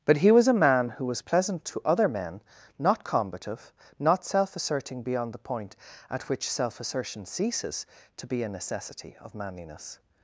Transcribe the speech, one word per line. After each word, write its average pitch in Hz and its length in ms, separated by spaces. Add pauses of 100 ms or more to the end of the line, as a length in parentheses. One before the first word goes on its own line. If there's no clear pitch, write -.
But 151 140
he 180 140
was 233 160
a 254 60
man 135 360
who 131 160
was 123 160
pleasant 185 460
to - 180
other 190 240
men, 95 340 (360)
not 175 260
combative, 104 720 (240)
not 165 260
self 196 320
asserting 135 460
beyond 120 320
the - 120
point 110 300 (340)
at - 200
which - 200
self 120 300
assertion 113 460
ceases - 600 (300)
to - 100
be 123 160
a 107 80
necessity - 720
of - 140
manliness. 90 680 (240)